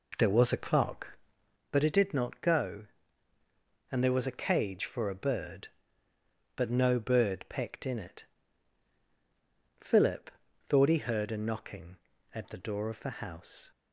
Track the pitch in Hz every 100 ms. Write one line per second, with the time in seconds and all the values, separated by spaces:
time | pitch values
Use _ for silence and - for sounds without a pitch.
0 | _ - 107 107 123 - - 147 95 -
1 | - - _ _ _ _ _ 143 151 190
2 | 196 143 120 - 175 160 98 92 107 _
3 | _ _ _ _ _ _ _ _ _ 127
4 | 131 127 127 - - 175 101 92 - -
5 | 104 95 139 110 80 98 - _ _ _
6 | _ _ _ _ _ - 117 123 127 123
7 | 107 127 107 95 - - 117 - 131 120
8 | 92 - - _ _ _ _ _ _ _
9 | _ _ _ _ _ _ _ _ - 220
10 | 123 90 - - _ _ _ 139 139 165
11 | 120 110 107 107 110 110 - 95 87 90
12 | _ _ _ 113 107 98 110 104 110 113
13 | 139 - 98 82 - - - _ _